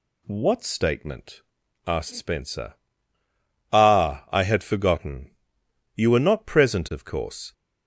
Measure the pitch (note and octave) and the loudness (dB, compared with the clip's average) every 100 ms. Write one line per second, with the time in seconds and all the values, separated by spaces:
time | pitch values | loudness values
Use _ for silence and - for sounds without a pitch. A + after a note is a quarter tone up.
0 | _ _ - G2+ D3 B3 - - E2+ D2 | _ _ -10 -2 -2 -2 -6 -2 -2 -2
1 | D2+ B1+ - - _ _ _ _ - E2 | -8 -12 -16 -20 _ _ _ _ -4 -4
2 | - - - D#2+ C2+ - A1 _ _ _ | -4 -12 -6 -6 -6 -10 -12 _ _ _
3 | _ _ _ _ _ _ _ G#2+ G#2+ G2+ | _ _ _ _ _ _ _ 6 6 6
4 | D#2+ C#2+ - G2 F#2+ G#2+ - G#2 F#2+ E2 | 2 -4 -4 -2 0 -2 -2 0 0 0
5 | D2+ C2+ C2+ _ _ _ _ _ _ - | -4 -12 -16 _ _ _ _ _ _ 0
6 | A2+ A#2+ D#3 G#3+ - D#3 C3 F#2 D#2+ D#2 | 2 4 4 0 2 4 4 2 -4 -10
7 | - D#2 G#1 - - _ _ _ | -8 -8 -8 -12 -16 _ _ _